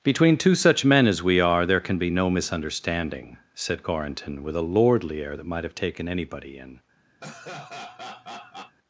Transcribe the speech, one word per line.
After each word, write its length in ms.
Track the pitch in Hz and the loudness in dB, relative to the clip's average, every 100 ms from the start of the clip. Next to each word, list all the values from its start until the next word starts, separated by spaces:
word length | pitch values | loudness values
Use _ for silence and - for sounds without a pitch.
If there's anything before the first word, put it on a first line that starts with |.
"Between 320 | 147 131 165 | 0 4 4
two 200 | 156 190 | 6 4
such 280 | 175 175 151 | 4 4 4
men 240 | 139 139 120 | 6 6 6
as 160 | 90 | 4
we 180 | 90 90 | 2 4
are 260 | 87 87 87 | 4 4 2
there 140 | 92 | 0
can 180 | - 90 | 0 -2
be 100 | 87 | 0
no 220 | 90 92 | 0 0
misunderstanding," 1040 | 90 - 85 76 - - 85 82 67 58 62 _ | 0 -2 -6 -6 -6 -4 -4 -4 -8 -14 -20 _
said 300 | - - 85 | -10 -6 -6
Corentin, 640 | - 80 73 71 - 71 | -4 -6 -6 -10 -12 -10
with 120 | 73 82 | -6 -4
a 60 | |
lordly 640 | 82 98 120 120 78 76 | 0 4 4 2 -2 -8
air 120 | 73 | -8
that 120 | 73 78 | -10 -8
might 180 | 85 | -8
have 120 | 82 - | -8 -6
taken 340 | 90 80 85 | -8 -6 -6
anybody 480 | 90 78 71 69 67 | -6 -6 -12 -14 -18
in. 240 | 65 64 _ _ _ _ - - - 156 139 139 - - - - - - - - - _ | -20 -20 _ _ _ _ -20 -18 -16 -16 -16 -16 -16 -16 -16 -16 -18 -18 -18 -20 -20 _